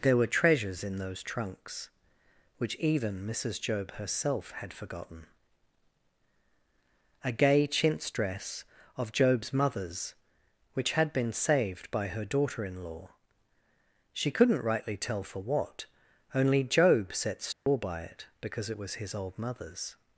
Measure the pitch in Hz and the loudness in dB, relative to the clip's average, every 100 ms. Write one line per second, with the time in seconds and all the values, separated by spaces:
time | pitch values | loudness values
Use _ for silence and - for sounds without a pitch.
0 | 135 123 117 - 170 147 101 92 101 95 | 6 6 4 4 6 6 2 -4 -4 -4
1 | 95 92 - - 101 - - - - _ | -6 -6 -6 -6 -6 -8 -12 -12 -12 _
2 | _ _ _ _ _ _ 117 - 156 156 | _ _ _ _ _ _ -6 0 0 2
3 | 110 95 101 113 120 101 - 104 95 - | 0 -4 -4 -4 -4 -4 -2 -2 -4 -8
4 | 104 - 147 123 - - 95 - 101 87 | -6 -2 -2 -2 -6 -12 -12 -10 -10 -10
5 | - 82 78 _ _ _ _ _ _ _ | -10 -14 -18 _ _ _ _ _ _ _
6 | _ _ _ _ _ _ _ _ _ _ | _ _ _ _ _ _ _ _ _ _
7 | _ _ 131 117 139 143 147 - 160 156 | _ _ -6 4 6 6 4 2 2 2
8 | - - 101 95 - - - - - - | -4 -2 -2 -2 -8 -12 -14 -20 -16 -6
9 | 113 - 131 127 - 135 139 107 90 87 | -4 4 4 4 0 0 0 0 -6 -8
10 | - - _ _ _ _ _ - 127 - | -10 -12 _ _ _ _ _ -2 0 2
11 | 156 139 117 - - 143 104 90 - 110 | 2 2 -2 -2 2 2 2 -4 -4 -4
12 | 101 113 107 139 143 - 98 92 87 82 | -2 -4 -2 0 0 -2 -6 -6 -8 -10
13 | 92 _ _ _ _ _ _ _ _ _ | -14 _ _ _ _ _ _ _ _ _
14 | _ - 147 - 247 156 113 110 - 104 | _ -4 -4 4 6 6 2 0 -2 -6
15 | - 107 95 98 101 143 - - - _ | -4 -4 -4 -8 -2 -2 -2 -8 -18 _
16 | _ _ _ 135 135 135 131 - 180 131 | _ _ _ 2 4 4 4 6 6 6
17 | 95 - 110 - - - 139 135 98 82 | 2 -4 -4 -6 -8 -4 0 0 0 -6
18 | 85 - - _ 107 - 107 104 98 - | -8 -14 -20 _ -8 -6 -6 -6 -8 -8
19 | 101 104 95 101 117 120 82 87 - - | -6 -6 -6 -6 -6 -6 -12 -10 -12 -14
20 | _ | _